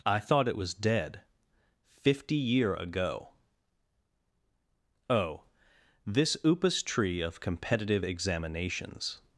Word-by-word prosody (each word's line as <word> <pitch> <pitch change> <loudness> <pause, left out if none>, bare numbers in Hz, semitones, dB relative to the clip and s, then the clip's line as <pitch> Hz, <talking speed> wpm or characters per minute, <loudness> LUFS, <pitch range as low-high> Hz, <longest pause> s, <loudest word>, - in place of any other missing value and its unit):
I 100 - +4
thought 130 +5 +3
it - - 0
was 95 -4 -4
dead, 110 +2 -1 0.6
fifty 140 +2 0
year 125 -7 +2
ago! 90 +2 -4 1.8
Oh - - +1 0.6
this 145 +10 +3
Upas 175 +3 +4
tree 90 -7 0
of 85 0 -5
Competitive 105 +2 -1
Examinations 85 -2 -4
105 Hz, 95 wpm, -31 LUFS, 90-130 Hz, 1.8 s, I